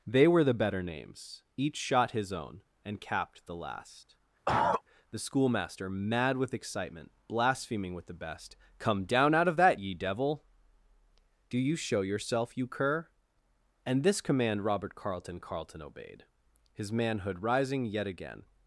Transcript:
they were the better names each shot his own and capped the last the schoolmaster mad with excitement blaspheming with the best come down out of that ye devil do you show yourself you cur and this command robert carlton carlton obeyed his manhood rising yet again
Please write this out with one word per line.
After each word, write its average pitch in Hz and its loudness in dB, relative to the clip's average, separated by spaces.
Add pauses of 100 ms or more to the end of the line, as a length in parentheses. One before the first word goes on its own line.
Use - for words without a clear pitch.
they 131 8
were 170 8
the 131 6
better 98 0
names 76 -10 (140)
each 143 -2
shot 123 4
his 101 -4
own 78 -8 (220)
and 101 -8
capped - -4
the 87 -10
last - -12 (960)
the 110 -8
schoolmaster 110 0
mad 120 0
with 127 -2
excitement 87 -8 (160)
blaspheming 113 0
with 85 -10
the 90 -14
best 80 -12 (240)
come 98 0
down 135 4
out 170 6
of 165 0
that 175 6
ye 98 -6
devil 104 -2 (1040)
do 123 -2
you 143 0
show 110 0
yourself 104 -2
you 127 -2
cur 147 -2 (800)
and 131 2
this 202 2
command 113 2
robert 101 -2
carlton 90 -6
carlton 82 -8
obeyed 62 -16 (480)
his 104 -8
manhood 107 -2
rising 131 0
yet 104 -2
again 71 -10 (200)